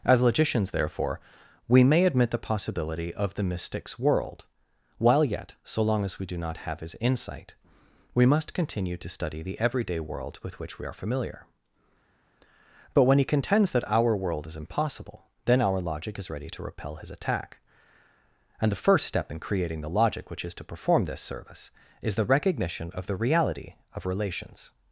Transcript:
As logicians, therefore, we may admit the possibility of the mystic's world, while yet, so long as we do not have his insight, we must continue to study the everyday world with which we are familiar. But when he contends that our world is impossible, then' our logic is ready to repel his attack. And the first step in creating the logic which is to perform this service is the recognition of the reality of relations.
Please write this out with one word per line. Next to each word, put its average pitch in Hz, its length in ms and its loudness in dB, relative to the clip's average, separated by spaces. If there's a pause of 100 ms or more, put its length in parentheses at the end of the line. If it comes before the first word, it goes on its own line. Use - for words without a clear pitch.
As 123 180 6
logicians, 120 500 2
therefore, 76 480 -2 (480)
we 127 160 8
may 156 220 6
admit 127 260 2
the 117 140 -4
possibility 85 680 -2
of 101 220 -2
the 104 80 -2
mystic's - 560 -4
world, 120 460 0 (520)
while 127 260 6
yet, - 400 -4
so - 180 -2
long 107 220 2
as 98 160 -4
we 98 60 -4
do 90 120 -6
not 82 200 -4
have 78 220 -6
his 82 200 -8
insight, - 540 -2 (600)
we 123 120 6
must 147 300 2
continue 95 420 -2
to - 120 -10
study 78 320 -4
the 92 180 -6
everyday 113 400 0
world 71 440 -6
with - 160 -8
which - 200 -8
we 71 60 -6
are 67 80 -6
familiar. 110 520 -4 (1500)
But 135 100 6
when 135 140 6
he 139 80 4
contends 190 460 2
that - 180 0
our 113 260 4
world 85 300 -2
is 78 120 -8
impossible, - 680 -6 (180)
then' 127 160 6
our 95 180 2
logic 87 400 -4
is 98 100 -6
ready 76 200 -8
to - 140 -10
repel 78 340 -8
his 82 140 -12
attack. - 480 -6 (1000)
And 110 80 2
the 101 160 -4
first 190 200 6
step - 260 -2
in 82 80 -8
creating 85 400 -2
the 78 160 -6
logic 110 340 0
which 82 160 -8
is 87 100 -8
to - 100 -12
perform 127 400 0
this 67 160 -6
service - 500 -8 (300)
is 107 140 -2
the 107 100 2
recognition 117 680 0
of - 160 -6
the 98 80 -2
reality 104 600 -2 (180)
of - 120 -10
relations. 95 680 -6 (200)